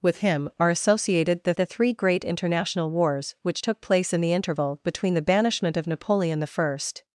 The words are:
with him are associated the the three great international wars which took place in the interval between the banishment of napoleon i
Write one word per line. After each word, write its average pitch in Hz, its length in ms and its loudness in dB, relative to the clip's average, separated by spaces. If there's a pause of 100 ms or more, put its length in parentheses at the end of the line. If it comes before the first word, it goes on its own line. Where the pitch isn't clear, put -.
with 175 180 0
him 151 300 0 (100)
are 170 120 4
associated 175 720 2
the 175 120 2
the 185 100 2
three 233 300 0
great 185 300 0
international 170 640 -2
wars 156 520 0
which - 220 -4
took - 180 -2
place 185 340 0
in 170 80 2
the 170 120 2
interval 151 500 -2
between 180 300 -2
the 165 80 2
banishment 185 560 0
of 160 100 -4
napoleon 165 560 -2
i 147 340 -2 (400)